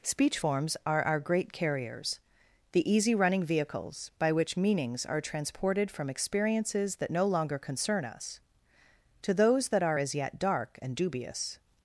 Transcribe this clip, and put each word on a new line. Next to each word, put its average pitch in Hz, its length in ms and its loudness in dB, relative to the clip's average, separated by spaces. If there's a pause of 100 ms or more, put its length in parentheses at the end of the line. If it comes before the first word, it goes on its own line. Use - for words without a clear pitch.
Speech - 360 0
forms 147 480 0
are 156 160 2
our 156 180 2
great 175 320 0
carriers: 131 680 -4 (520)
the - 180 2
easy 214 240 4
running 190 300 4
vehicles 151 720 -4
by 160 140 4
which 160 240 2
meanings 175 480 0
are 156 160 -2
transported 190 720 -2
from 143 160 -6
experiences 208 880 -2
that - 160 -6
no 180 160 2
longer 160 320 0
concern 151 480 -2
us - 340 -12 (840)
to 202 100 0
those 233 360 4
that 190 120 2
are 156 180 2
as 139 160 0
yet 139 240 -4
dark 165 440 -2
and 123 160 -6
dubious. 135 600 -4 (240)